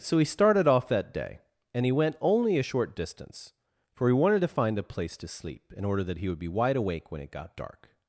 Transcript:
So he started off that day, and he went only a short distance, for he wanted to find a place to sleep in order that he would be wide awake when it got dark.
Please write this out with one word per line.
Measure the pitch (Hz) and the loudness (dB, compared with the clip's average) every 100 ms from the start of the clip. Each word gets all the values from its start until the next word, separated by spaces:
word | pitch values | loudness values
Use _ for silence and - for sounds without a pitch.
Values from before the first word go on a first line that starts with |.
So | - 165 | 2 2
he | |
started | 151 - 208 202 156 | 2 4 4 6 6
off | 127 - | 4 2
that | 110 90 | -2 -2
day, | - 50 - _ _ _ | -8 -8 -12 _ _ _
and | 120 | -2
he | 127 | 0
went | 131 156 - | 2 0 0
only | 156 220 233 170 | 0 2 2 0
a | |
short | 117 131 110 - | 0 -2 -2 -4
distance, | 80 - - - - _ _ _ _ | -8 -10 -18 -18 -20 _ _ _ _
for | _ 123 | _ 2
he | |
wanted | 127 180 208 | 4 4 2
to | 175 | 0
find | - 113 104 | 0 0 -2
a | |
place | 92 - 85 - | -6 -6 -6 -8
to | 85 | -14
sleep | - 85 65 _ - | -12 -12 -12 _ -8
in | |
order | 101 98 | -2 -2
that | 90 82 | -2 -4
he | 92 | -4
would | 82 | -4
be | 85 | -4
wide | 95 123 135 | -2 0 0
awake | 98 82 - | -2 -4 -8
when | 78 | -12
it | 71 | -10
got | 71 80 | -12 -14
dark. | - 62 - _ _ | -12 -14 -14 _ _